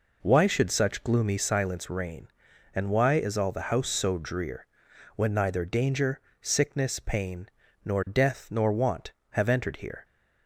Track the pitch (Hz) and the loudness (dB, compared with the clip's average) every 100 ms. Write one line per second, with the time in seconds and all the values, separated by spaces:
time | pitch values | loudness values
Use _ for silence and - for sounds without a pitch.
0 | _ _ 90 135 196 - 95 - 101 - | _ _ 4 4 4 2 0 2 0 0
1 | - 117 107 98 - 104 95 90 - 92 | 0 2 2 -2 0 0 0 -4 -6 -6
2 | 87 80 - _ _ _ _ 98 98 104 | -6 -10 -18 _ _ _ _ -4 0 2
3 | 127 151 104 104 98 87 - 120 - - | 4 2 0 0 -2 -2 -2 -2 0 0
4 | 95 90 78 90 80 62 - _ _ - | 0 0 -4 -4 -4 -8 -14 _ _ -20
5 | - - 110 104 98 92 85 117 135 135 | -16 -2 0 2 0 -2 -2 0 0 0
6 | 135 135 _ _ - - 143 139 131 - | -2 -2 _ _ -4 0 0 0 -4 -4
7 | - 110 95 90 92 _ _ _ - 98 | -2 -2 -2 -8 -12 _ _ _ -2 -2
8 | 95 98 135 - - 113 110 107 127 87 | 2 2 2 0 -6 0 2 2 0 -2
9 | - _ _ - 104 127 - - - - | -10 _ _ -2 2 0 -2 -8 -12 -12
10 | _ _ _ _ | _ _ _ _